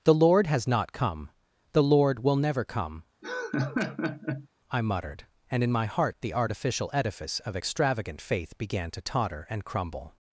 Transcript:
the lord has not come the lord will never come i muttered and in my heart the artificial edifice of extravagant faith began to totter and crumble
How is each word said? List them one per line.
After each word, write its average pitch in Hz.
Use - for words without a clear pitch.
the 160
lord 170
has 143
not 117
come 80
the 151
lord 143
will 139
never 139
come 80
i 127
muttered 98
and 123
in 120
my 113
heart 120
the 110
artificial 113
edifice 120
of 95
extravagant 107
faith 90
began 95
to -
totter 95
and 107
crumble 85